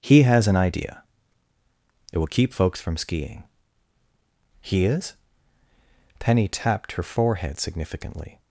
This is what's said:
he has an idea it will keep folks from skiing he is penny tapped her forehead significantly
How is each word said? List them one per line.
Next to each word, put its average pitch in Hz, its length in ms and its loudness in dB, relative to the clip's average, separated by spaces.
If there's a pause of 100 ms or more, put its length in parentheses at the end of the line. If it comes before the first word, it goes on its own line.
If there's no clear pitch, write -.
he 147 220 8
has 120 240 6
an 98 80 4
idea - 480 -2 (1080)
it - 60 -6
will 80 100 -2
keep 127 260 0
folks 92 280 0
from 85 160 -6
skiing - 480 -8 (1120)
he 92 260 -2
is 143 280 -4 (1040)
penny 117 280 2
tapped - 460 -4
her 87 100 -6
forehead 92 560 -4
significantly - 760 -10 (140)